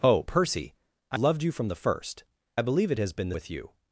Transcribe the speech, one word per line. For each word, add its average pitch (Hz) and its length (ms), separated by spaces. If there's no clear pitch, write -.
Oh, 107 200
Percy, - 540
I 131 80
loved 147 260
you 165 80
from 117 180
the 90 60
first; - 480
I 117 60
believe 160 280
it 127 80
has 98 140
been 92 160
the 87 80
with 82 180
you." 73 220